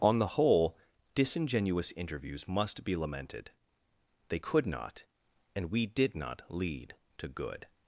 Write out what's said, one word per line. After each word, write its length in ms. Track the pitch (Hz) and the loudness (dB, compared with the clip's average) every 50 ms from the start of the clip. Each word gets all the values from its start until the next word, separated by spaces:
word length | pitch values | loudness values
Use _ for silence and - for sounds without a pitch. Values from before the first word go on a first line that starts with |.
On 180 | 110 107 113 117 | 6 6 6 4
the 80 | 110 | 2
whole, 500 | 92 - - 156 143 107 85 82 82 - _ _ _ _ _ _ _ _ | 2 2 4 6 8 8 6 6 4 0 _ _ _ _ _ _ _ _
disingenuous 760 | - 135 - - 170 160 135 120 113 101 95 90 87 85 - | 2 2 2 2 0 0 2 2 2 2 2 2 2 0 -2
interviews 560 | - - 90 - 76 73 69 69 71 73 - | -4 -6 -6 -6 -6 -8 -8 -8 -10 -8 -6
must 360 | - 92 98 104 107 - - - | -2 0 0 0 0 -2 -6 -4
be 120 | 98 92 | -4 -2
lamented; 560 | 82 80 76 71 69 69 - - 55 - - _ _ _ _ _ _ _ _ _ _ _ _ _ _ _ _ | -2 -2 -4 -4 -8 -10 -10 -12 -14 -14 -16 _ _ _ _ _ _ _ _ _ _ _ _ _ _ _ _
they 100 | 85 | -4
could 300 | 85 - - - 156 131 | -4 -2 2 2 2 2
not 380 | 98 73 62 55 - _ - - _ _ _ _ _ _ _ _ _ _ | 2 -4 -4 -8 -10 _ -16 -20 _ _ _ _ _ _ _ _ _ _
and 160 | 101 90 80 | -6 -4 -2
we 160 | 95 117 117 | 0 -2 -2
did 280 | 101 - 131 131 127 - | 0 0 0 0 0 0
not 260 | 80 71 62 64 - - - | -6 -8 -6 -8 -10 -12 -8
lead 460 | - 87 92 85 73 65 64 - - _ _ _ _ | -4 -4 -2 -2 -4 -6 -10 -14 -20 _ _ _ _
to 100 | - - | -12 -12
good. 400 | 71 67 - - - - - - - _ _ _ | -12 -8 -8 -8 -8 -8 -12 -16 -20 _ _ _